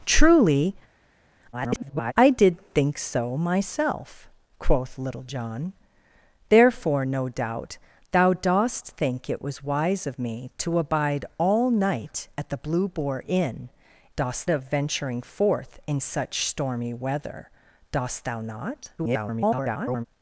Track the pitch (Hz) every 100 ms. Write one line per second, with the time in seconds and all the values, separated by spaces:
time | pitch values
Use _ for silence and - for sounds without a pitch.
0 | - - 311 339 190 139 170 - - _
1 | _ _ _ _ - 123 123 117 - 147
2 | 117 220 269 254 190 175 - - 139 -
3 | - 131 120 135 170 185 202 - 302 -
4 | - - - _ _ _ - 135 127 -
5 | 131 143 127 131 113 113 175 - _ _
6 | _ _ _ _ _ 220 247 - 165 143
7 | 131 135 127 120 113 113 - - - _
8 | _ 180 185 185 185 185 240 - - -
9 | 143 127 - 123 143 135 139 143 165 190
10 | 139 123 120 113 127 - 175 170 156 156
11 | 147 143 - - 180 214 254 226 196 131
12 | 107 - - - - 139 147 170 196 175
13 | 143 131 - 185 156 117 123 _ _ _
14 | _ - 127 - - 151 131 147 147 -
15 | 135 120 - - 208 139 - - - 143
16 | - 156 127 - - - 135 120 120 120
17 | 131 143 - - - _ _ _ _ 143
18 | 123 - - 117 110 107 156 302 - -
19 | 160 120 107 113 202 175 131 110 240 120
20 | 117 _